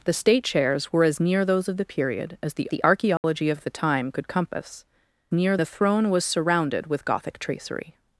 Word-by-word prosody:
The 175 - +2
state 225 +9 +4
chairs 140 - 0
were 165 -1 +4
as 155 -2 +2
near 185 +3 +2
those 185 -1 +1
of 195 -2 -3
the 200 - -2
period 155 +3 -4
as 150 -1 -6
the - - -4
the - - -4
archaeology 165 -5 +3
of 150 -1 -3
the - - -6
time 135 -5 -1
could 140 - -7
compass, 180 -2 -5 0.5
near 185 +3 +2
the 160 - +2
throne 205 +5 +1
was 180 -1 +2
surrounded 170 -3 +1
with 145 -2 -4
Gothic - - -3
tracery. - - -8
170 Hz, 200 wpm, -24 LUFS, 150-190 Hz, 0.5 s, state